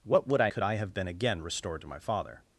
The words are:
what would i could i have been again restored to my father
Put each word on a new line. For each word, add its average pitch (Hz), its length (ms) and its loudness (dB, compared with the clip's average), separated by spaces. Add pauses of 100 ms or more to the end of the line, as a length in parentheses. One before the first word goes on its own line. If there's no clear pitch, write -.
what 120 240 4
would 131 140 4
i 110 80 6
could 101 160 0
i 104 140 2
have 104 180 -4
been 92 140 -2
again 90 340 -2
restored 82 400 -6
to 78 60 -16
my 69 120 -10
father 80 420 -4 (180)